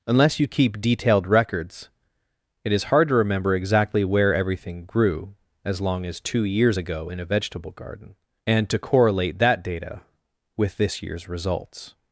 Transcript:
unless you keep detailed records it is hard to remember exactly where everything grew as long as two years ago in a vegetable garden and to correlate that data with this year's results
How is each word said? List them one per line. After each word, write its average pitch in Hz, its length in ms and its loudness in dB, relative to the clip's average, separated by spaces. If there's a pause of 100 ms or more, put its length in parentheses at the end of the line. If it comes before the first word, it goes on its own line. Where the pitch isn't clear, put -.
unless 135 320 4
you 147 80 2
keep 110 340 0
detailed 110 460 2
records 98 600 0 (720)
it 104 100 0
is 101 120 0
hard 156 240 4
to 135 60 0
remember 98 380 2
exactly 101 500 2
where 101 300 2
everything 90 520 -4
grew 98 500 -2 (280)
as 98 160 -4
long 92 280 -2
as 87 120 -10
two - 240 -2
years 104 360 2
ago 87 340 -6
in 90 100 -10
a 87 60 -8
vegetable 87 460 -4
garden - 420 -14 (320)
and 110 240 2
to 110 80 2
correlate 95 640 2
that 113 240 2
data 85 380 -8 (540)
with 107 220 -2
this - 240 -2
year's 85 260 -10
results - 680 -6 (160)